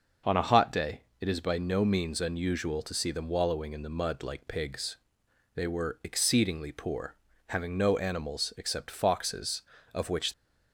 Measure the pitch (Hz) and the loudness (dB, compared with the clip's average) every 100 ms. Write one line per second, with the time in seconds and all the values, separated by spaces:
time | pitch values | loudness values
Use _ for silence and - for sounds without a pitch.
0 | _ _ 101 92 - 117 - 92 76 - | _ _ 2 2 6 6 6 0 -2 -6
1 | _ _ 92 87 90 87 90 92 104 98 | _ _ -2 0 0 0 2 4 4 4
2 | 82 78 85 85 90 87 85 78 - - | 0 -2 -2 0 0 0 0 -2 -4 -2
3 | - 82 80 87 87 80 76 76 73 82 | -2 -2 -2 2 2 2 -4 -8 -6 -2
4 | 85 76 65 69 - 82 73 - - - | -2 -2 -6 -8 -6 -4 -4 -4 -8 -8
5 | _ _ _ _ _ - 85 85 82 - | _ _ _ _ _ -4 -2 -2 -4 -4
6 | - - - 123 95 80 73 - 92 65 | -6 0 4 4 4 0 -8 -8 -6 -4
7 | - - _ _ - 95 87 92 101 101 | -6 -12 _ _ -6 -4 -2 2 4 4
8 | 95 85 76 73 - - - 82 - - | 0 -2 -6 -4 -6 -4 -6 -6 -6 2
9 | 101 87 - - - - _ - _ - | 2 2 -2 -6 -6 -8 _ -20 _ -6
10 | 90 85 - - _ _ _ | -2 -2 -2 -6 _ _ _